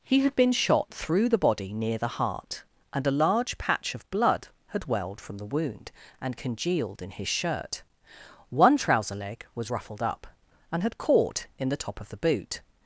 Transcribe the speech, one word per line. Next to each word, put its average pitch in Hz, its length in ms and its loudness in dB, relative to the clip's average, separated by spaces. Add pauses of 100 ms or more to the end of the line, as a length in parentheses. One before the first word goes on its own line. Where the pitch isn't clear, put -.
He 269 180 4
had 269 140 2
been 254 160 6
shot - 400 2
through 208 380 0
the 226 80 4
body 107 360 0
near 110 260 -2
the 117 180 -4
heart, - 460 -4 (280)
and 135 140 -2
a 139 80 2
large 185 460 0
patch - 340 -2
of - 160 -12
blood 196 380 2 (220)
had - 160 -4
welled 101 360 -2
from - 160 -12
the 101 80 -10
wound 123 460 -4 (280)
and 127 200 -6
congealed 127 640 -4
in 90 100 -10
his 98 160 -6
shirt. - 560 -4 (680)
One 190 280 6
trouser 113 380 0
leg 101 300 -10 (100)
was 117 180 -4
ruffled 107 320 -6
up, 110 240 -4 (440)
and 170 120 -2
had 233 160 -2
caught - 580 2
in 131 140 -2
the 143 100 -2
top - 180 -8
of 104 120 -12
the 101 80 -10
boot. - 420 -2 (240)